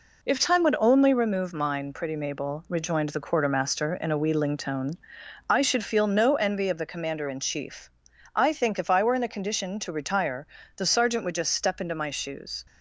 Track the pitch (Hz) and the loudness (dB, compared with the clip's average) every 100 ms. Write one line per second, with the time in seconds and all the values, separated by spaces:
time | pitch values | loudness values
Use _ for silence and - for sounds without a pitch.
0 | _ _ - 269 - 359 330 254 220 269 | _ _ -2 0 2 4 4 4 6 6
1 | 277 254 226 190 180 165 147 143 139 139 | 6 4 2 0 -2 -2 -2 -2 -4 -6
2 | 160 156 143 143 143 147 - 170 160 160 | -6 -4 -4 -4 -4 -6 -4 -4 0 0
3 | 151 151 - 165 143 135 135 - 151 175 | 0 -4 0 2 2 2 0 -2 -2 -2
4 | 165 151 156 156 185 190 - 135 135 175 | -2 0 2 2 0 -2 -2 -2 -4 -6
5 | - - - - - 226 277 247 202 214 | -14 -20 -18 -16 0 2 2 0 0 2
6 | 208 202 240 302 202 202 190 165 160 170 | 2 4 4 4 0 0 -2 -2 -4 -4
7 | 160 160 147 135 - 151 - - - _ | -4 -4 -4 -4 -6 -6 -8 -14 -20 _
8 | _ _ - - 269 311 233 196 170 185 | _ _ -4 2 2 2 0 0 2 4
9 | 220 254 240 214 190 220 185 202 - 156 | 4 2 -2 -4 -4 -4 -4 -6 -6 -6
10 | 147 196 165 131 - - - - 185 233 | -2 0 0 -4 -10 -20 -20 -4 0 2
11 | 240 226 180 170 165 - 190 185 175 160 | 2 0 -2 -2 -2 0 -2 -2 -6 -4
12 | 151 - - 139 - - - _ | -4 -6 -8 -10 -12 -14 -14 _